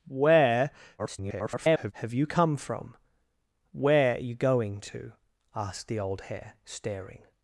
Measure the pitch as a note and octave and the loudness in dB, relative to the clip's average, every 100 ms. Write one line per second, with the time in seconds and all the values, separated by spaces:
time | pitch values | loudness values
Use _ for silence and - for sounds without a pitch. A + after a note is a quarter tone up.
0 | - C3+ D3 E3 C3 A#2 D3 - - - | -10 0 6 8 8 4 0 -4 -20 -10
1 | G#2 - G2 G2+ G#2+ B2 D#3+ D#3+ G#2+ - | -10 -6 -8 -6 -6 0 2 2 0 -8
2 | A2+ A#2+ D3+ F3 E3 C#3+ - A2+ A#2 - | -6 -2 0 2 2 0 -6 -10 -10 -18
3 | _ _ _ _ _ _ _ C#3 C#3 D3+ | _ _ _ _ _ _ _ -2 4 4
4 | C3 A#2+ B2 A#2+ C3 B2+ G#2 G2+ - A#2 | 4 0 -6 -2 2 2 0 -6 -12 -14
5 | A#2+ - _ _ _ A2 G2+ - - A2 | -14 -18 _ _ _ -8 -8 -8 -8 -4
6 | F#2+ G2 - G#2 A2 - - - A2+ G2 | -4 -6 -8 -12 -12 -20 -18 -10 -8 -8
7 | F#2+ - _ _ | -10 -18 _ _